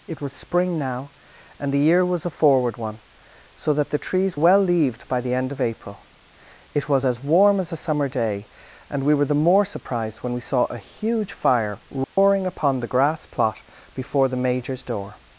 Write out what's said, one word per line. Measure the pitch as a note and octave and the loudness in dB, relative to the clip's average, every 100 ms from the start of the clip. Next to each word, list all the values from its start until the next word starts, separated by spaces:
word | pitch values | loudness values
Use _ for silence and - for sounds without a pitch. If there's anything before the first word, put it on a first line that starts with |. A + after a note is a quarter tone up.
| - | -10
It | D#3+ | -8
was | C#3+ | -4
spring | - - F3 F3+ E3 | -4 0 0 0 -2
now, | C3+ B2 C#3+ - - - - - | -2 -4 -8 -16 -20 -20 -20 -6
and | C#3 | -2
the | C#3 | 2
year | D3+ F3 | 4 4
was | F3+ F3+ | 2 -2
a | F3 | -4
forward | - D3+ C3+ B2 A2+ | 2 4 4 0 -2
one, | A2 A2 _ - - - - | -6 -6 _ -20 -20 -20 -20
so | - - | -6 -2
that | D3 C#3+ | 0 0
the | D3 | -2
trees | - F#3 F#3+ | -2 0 0
well | D3 E3 G3 | 2 4 4
leaved | F#3 F3 C#3+ A#2 - | 4 2 2 -2 -4
by | B2+ | -4
the | B2 | -2
end | B2 B2+ | -2 -2
of | C3+ | -2
April. | A#2+ A2 - G2+ - - - - - - - | -2 -2 -12 -14 -20 -20 -20 -20 -20 -20 -6
It | D3 - | -6 0
was | C3+ | 2
as | C3 A#2 | 2 -2
warm | C#3 E3+ G3+ G3+ | 2 4 4 2
as | F3 | -2
a | D#3+ | -4
summer | - D3 C#3 | -2 0 -2
day, | B2+ A2+ G2+ G2+ - - - - | 0 -2 -2 -8 -20 -20 -20 -8
and | C3+ | -2
we | C#3 | 2
were | D3 C#3 | 2 2
the | |
more | D3 D#3+ F#3+ | 2 4 2
surprised | G3 C#3+ - A#2+ A2 - | 2 -4 -6 -4 -4 -6
when | B2 | -6
we | B2 | -4
saw | - C3 | -2 0
a | A#2+ A#2+ | 0 -4
huge | - - G#3+ A3+ G#3 | -12 -6 -2 -2 -4
fire | - D3 B2 G#2+ G2+ - | -2 0 2 0 -6 -10
roaring | C3+ C3 - G3 G3 F#3 | -6 -2 2 2 2 -2
upon | - C#3+ C3 | -2 0 0
the | A2+ | -2
grass | B2+ C#3+ D#3+ - | 0 0 -2 -8
plot | - A2+ - - - - | 0 0 -2 -20 -20 -12
before | - B2+ C#3 C3+ | -10 -4 0 0
the | B2+ | 0
Major's | B2+ B2+ B2 C3 | -2 -2 -4 -8
door. | - A2 G2 - - | -6 -6 -6 -14 -20